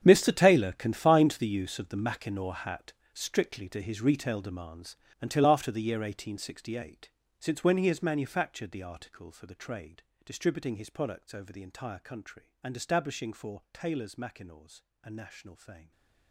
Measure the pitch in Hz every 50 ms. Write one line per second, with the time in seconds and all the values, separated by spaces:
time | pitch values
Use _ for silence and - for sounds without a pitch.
0 | - 180 196 - - - - - 170 196 180 135 101 92 90 - - 113 107 -
1 | - 160 160 156 156 151 - - 123 107 101 98 95 - - - 101 - - 101
2 | 107 120 104 - - 113 101 95 95 92 90 - - 95 90 - _ - - _
3 | _ _ _ - - - - 208 - - - - 98 90 - 107 92 107 107 101
4 | 110 139 147 139 - 131 113 101 92 101 90 90 87 80 80 85 87 - - _
5 | _ _ _ _ - 117 - 151 139 147 151 139 - - 101 113 110 113 113 110
6 | 107 104 104 - - 110 101 98 - - - - - - 113 120 95 78 - _
7 | - - _ _ _ _ _ _ - - - - - 175 185 185 185 185 160 -
8 | - 170 151 147 135 - - 185 165 - - - 110 90 - 98 92 87 87 -
9 | - - - - 90 85 - - - 90 92 _ - - 123 101 82 78 85 -
10 | _ _ _ _ _ - - - - 180 - - - 135 113 104 107 - _ -
11 | 151 117 92 - _ - - 101 98 98 90 98 95 92 - - 131 117 98 90
12 | _ - 131 110 95 - - - _ _ _ _ - 131 127 120 - - 170 170
13 | 139 147 - - 131 113 107 - - 107 101 - _ _ - - - 170 160 135
14 | 113 98 - - 123 113 _ - 98 87 82 78 78 82 - - _ _ _ _
15 | _ 117 110 110 107 101 - - - 98 85 _ - - 95 82 82 82 _ _
16 | _ _ _ _ _ _